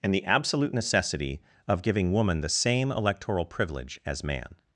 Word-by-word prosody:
and 95 - +2
the 95 - 0
absolute 145 -1 +2
necessity 75 - 0 0.3
of - - +1
giving 100 -3 +1
Woman 95 -6 +2
the 75 - -4
same 125 +8 +3
electoral 100 -5 -1
privilege 70 - -5
as - - -5
Man. 70 -4 -6
95 Hz, 165 wpm, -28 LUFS, 75-115 Hz, 0.3 s, same